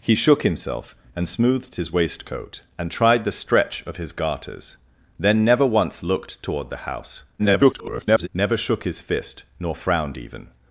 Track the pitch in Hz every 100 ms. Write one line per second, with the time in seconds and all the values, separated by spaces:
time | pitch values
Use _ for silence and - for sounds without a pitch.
0 | - 110 - 147 104 80 - 58 - -
1 | _ - 87 - 120 131 - - 82 87
2 | 82 - - 65 - - _ - 85 -
3 | 117 120 107 - - 113 - - - 82
4 | 80 - 80 71 - 50 - - _ _
5 | _ - 98 110 107 120 135 110 85 -
6 | 87 95 - - - 76 64 67 - 62
7 | - - - - 104 98 131 - - -
8 | - 113 - 87 98 110 - 113 92 -
9 | - 80 - - - _ 87 78 - 85
10 | 73 65 58 55 50 _ _